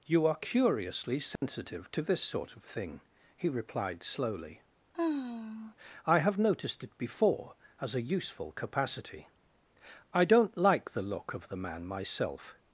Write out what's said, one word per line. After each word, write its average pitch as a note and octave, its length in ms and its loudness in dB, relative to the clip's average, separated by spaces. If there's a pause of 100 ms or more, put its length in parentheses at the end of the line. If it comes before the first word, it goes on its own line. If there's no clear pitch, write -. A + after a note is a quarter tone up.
"You D#3+ 200 4
are D#3 100 4
curiously C3+ 840 0
sensitive - 720 -6
to E3 100 -2
this E3 200 0
sort - 340 -4
of - 80 -20
thing," D#2+ 380 -6 (340)
he F3 140 0
replied G#2+ 540 -4
slowly; F#2 600 -4 (1400)
"I E3 120 6
have F#3+ 200 2
noticed G3+ 460 2
it - 140 -16
before - 580 2 (240)
as A#2+ 140 -4
a B2+ 80 0
useful A#2+ 500 -4
capacity. - 760 -4 (840)
I F3+ 120 6
don't G#3+ 320 6
like F3+ 340 4
the G#2+ 120 -4
look G2 320 -4
of F#2 140 -10
the G2 80 -6
man F2 300 -6
myself. F#2+ 680 -4 (200)